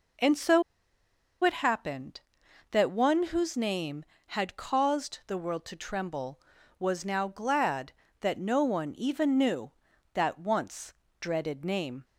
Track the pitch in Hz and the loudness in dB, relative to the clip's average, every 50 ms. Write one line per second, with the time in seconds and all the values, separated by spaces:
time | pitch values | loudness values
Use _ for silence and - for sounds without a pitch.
0 | _ _ _ - 240 285 294 - - - 330 339 339 _ _ _ _ _ _ _ | _ _ _ 2 2 2 2 2 4 4 6 6 4 _ _ _ _ _ _ _
1 | _ _ _ _ _ _ _ _ 359 359 - - - 247 226 - _ 156 139 131 | _ _ _ _ _ _ _ _ 0 0 2 2 0 0 0 0 _ -6 -6 -6
2 | 131 147 _ - _ _ _ _ _ _ - - _ _ - 214 196 147 180 214 | -10 -12 _ -20 _ _ _ _ _ _ -20 -20 _ _ 4 4 4 4 4 2
3 | 247 277 311 339 349 330 320 339 349 330 - 247 226 208 190 180 165 147 143 151 | 4 4 4 4 2 2 0 0 0 0 -2 -2 -2 0 0 -2 -2 -4 -6 -8
4 | 151 _ _ _ _ _ - 220 190 180 - - - - 269 262 277 277 294 294 | -12 _ _ _ _ _ -4 -4 -4 -4 -6 -14 -6 0 2 2 2 2 0 -2
5 | 262 - - - _ - - 180 165 170 170 165 _ - 185 160 - - 214 196 | -4 -8 -14 -16 _ -6 -6 -4 -4 -4 -6 -6 _ -12 -14 -14 -10 -6 -6 -6
6 | 190 180 160 143 131 131 143 _ _ _ _ _ - _ _ _ 185 185 185 175 | -6 -4 -4 -6 -6 -6 -8 _ _ _ _ _ -20 _ _ _ -2 -2 -2 -2
7 | - 196 196 190 196 196 196 - 214 254 277 294 262 175 143 135 131 - _ _ | -4 -2 -2 -2 -2 -2 -6 -6 -2 0 2 2 2 2 0 -2 -6 -10 _ _
8 | _ _ _ _ - 196 - - 180 208 240 277 302 262 202 170 156 147 - - | _ _ _ _ -2 -2 -2 0 -2 2 2 2 4 2 2 0 -2 -4 -6 -4
9 | 214 269 285 - 311 285 269 262 269 240 180 127 113 135 _ _ _ _ _ _ | -4 -4 0 2 2 4 4 4 4 4 2 -2 -6 -12 _ _ _ _ _ _
10 | _ _ _ - 170 151 - - 170 202 220 190 127 98 - - - - _ _ | _ _ _ 0 0 0 0 -4 -2 0 0 0 -2 -6 -12 -16 -16 -16 _ _
11 | _ _ _ _ - 170 165 160 151 156 143 135 147 180 196 196 165 135 123 135 | _ _ _ _ -6 -2 -2 -2 -2 -4 -8 -6 -4 -2 -2 -2 -4 -6 -8 -12
12 | 135 _ _ | -14 _ _